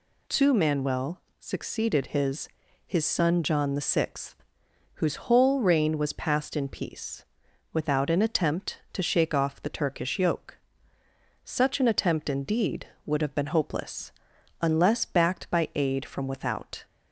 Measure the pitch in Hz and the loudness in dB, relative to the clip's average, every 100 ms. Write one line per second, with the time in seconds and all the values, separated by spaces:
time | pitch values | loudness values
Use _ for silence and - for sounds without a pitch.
0 | _ _ _ - 277 240 160 143 135 127 | _ _ _ 2 4 4 4 2 0 -2
1 | 135 180 _ _ - 127 - - 220 160 | -4 -8 _ _ -8 -6 -4 -2 0 0
2 | - 147 139 139 - _ _ _ _ 170 | 0 0 0 -2 -10 _ _ _ _ -2
3 | - - 170 175 165 151 143 139 - - | -2 0 2 2 0 0 0 -2 -2 -2
4 | 113 - - - _ _ _ _ _ - | -2 -6 -18 -20 _ _ _ _ _ -4
5 | 156 - - 240 262 277 202 160 156 156 | -4 -4 2 4 6 4 4 4 2 2
6 | 147 - - 151 - 151 139 - - - | -2 -2 -2 -2 0 -4 -4 -6 -10 -8
7 | - - _ _ _ _ _ 160 151 135 | -14 -14 _ _ _ _ _ -4 0 0
8 | 139 170 226 - 170 165 - - _ - | 2 2 2 0 0 0 -6 -14 _ -6
9 | 170 170 160 143 139 - 151 - 143 - | 0 0 2 0 -2 -4 -10 -4 -4 -4
10 | 127 - 180 - - - _ _ _ _ | -6 0 0 0 -8 -20 _ _ _ _
11 | _ _ _ _ - - 269 - 247 214 | _ _ _ _ -12 0 0 2 0 2
12 | 185 160 - 139 139 226 180 - - _ | 0 0 0 -4 -2 0 0 -2 -10 _
13 | - 151 151 - 143 165 - - - - | -4 -2 0 -2 0 0 0 -4 -6 -14
14 | - _ _ _ _ _ 165 160 180 240 | -14 _ _ _ _ _ 0 4 4 2
15 | - 175 170 185 - 170 160 - 139 135 | 0 2 2 -2 -4 -2 -2 -2 -2 -2
16 | - - 135 135 123 107 - - - _ | -4 -6 -6 -4 -4 -4 -8 -16 -16 _
17 | _ | _